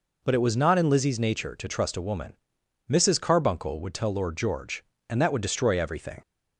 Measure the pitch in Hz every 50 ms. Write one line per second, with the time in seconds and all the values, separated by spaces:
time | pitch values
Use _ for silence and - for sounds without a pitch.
0 | _ _ _ _ _ 131 127 123 120 120 107 120 143 165 185 180 170 151 139 139
1 | 127 143 127 110 113 110 110 - - 71 64 - - - - - 101 - - 92
2 | 87 101 104 85 67 67 - _ _ _ _ _ _ _ _ _ _ - 123 175
3 | - 202 170 - - - 165 175 143 120 90 82 - 78 73 78 82 95 - -
4 | 117 107 98 98 95 85 80 - 117 107 82 67 64 58 - - _ _ _ _
5 | _ - 117 120 151 165 139 123 98 98 - - 127 113 95 90 82 76 80 73
6 | - - 78 - _ _ _ _ _ _ _